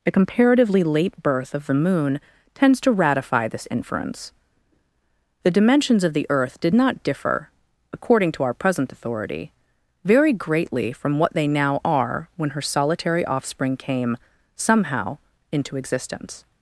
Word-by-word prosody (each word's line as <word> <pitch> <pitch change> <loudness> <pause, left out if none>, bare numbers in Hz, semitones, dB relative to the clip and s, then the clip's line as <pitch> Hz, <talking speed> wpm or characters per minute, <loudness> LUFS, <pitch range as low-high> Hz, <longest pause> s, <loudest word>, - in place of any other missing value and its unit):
The 170 - +1
comparatively 215 +2 +4
late 165 +2 -1
birth 130 -3 -1
of 145 0 -6
the 135 - -1
moon 145 -2 +1 0.3
tends 265 -2 +5
to 265 - +4
ratify 135 - +1
this - - -10
inference. - - -6 1.1
The 180 - +5
dimensions 235 +2 +4
of 170 -2 0
the 150 - -1
earth 130 -2 0
did 170 +3 +1
not 255 +3 +3
differ - - -3 0.4
(according 220 -8 +2
to 140 - -4
our 120 -2 -1
present 145 -5 -1
authority) 110 -4 -8 0.5
very 275 - +5
greatly 155 - -2
from 145 +1 -3
what 170 +3 +1
they 155 -4 0
now 140 -1 +1
are 165 - -1
when 155 -4 -3
her 145 0 -7
solitary 165 +5 0
offspring 130 0 -3
came, 125 -3 -3 0.4
somehow, 160 - 0 0.3
into 140 -3 -4
existence. 130 -1 -7
155 Hz, 145 wpm, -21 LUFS, 135-190 Hz, 1.1 s, tends